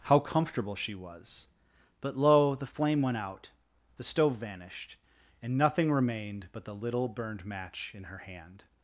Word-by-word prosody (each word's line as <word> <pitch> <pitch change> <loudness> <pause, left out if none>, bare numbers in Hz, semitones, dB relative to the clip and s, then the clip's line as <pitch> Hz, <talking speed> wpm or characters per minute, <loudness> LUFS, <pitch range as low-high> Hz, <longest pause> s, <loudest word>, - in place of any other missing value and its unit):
How 140 0 +8
comfortable 145 -8 -1
she 105 +2 -4
was! 85 -3 -8 0.5
But 140 0 -5
lo! 145 0 +7
the 135 - -7
flame 150 +2 +1
went 125 -3 0
out, 95 -3 -8 0.5
the - - -10
stove 150 -5 +3
vanished, 95 -5 -11 0.4
and 125 +3 -2
nothing 150 +2 +4
remained 110 -8 -1
but - - -11
the 105 - -10
little 120 +3 -2
burned 110 -4 -8
match 95 -2 -8
in 95 -2 -14
her 95 +1 -12
hand. 90 0 -16
115 Hz, 165 wpm, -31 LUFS, 95-140 Hz, 0.5 s, How